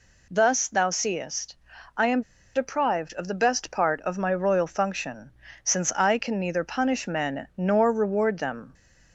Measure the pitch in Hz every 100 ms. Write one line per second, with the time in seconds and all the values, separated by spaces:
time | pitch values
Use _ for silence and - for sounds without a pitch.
0 | _ _ _ 185 226 254 - 202 185 180
1 | 226 170 135 - - - _ - - -
2 | 233 254 226 _ _ 269 262 294 269 175
3 | 160 - 180 196 233 247 - - 170 156
4 | - 185 185 185 190 190 165 - 196 190
5 | 139 117 113 _ - - - 185 175 -
6 | 190 226 - 208 180 170 170 - 262 254
7 | - 160 147 139 - - 185 208 226 220
8 | 208 202 220 185 139 117 - - _ _
9 | _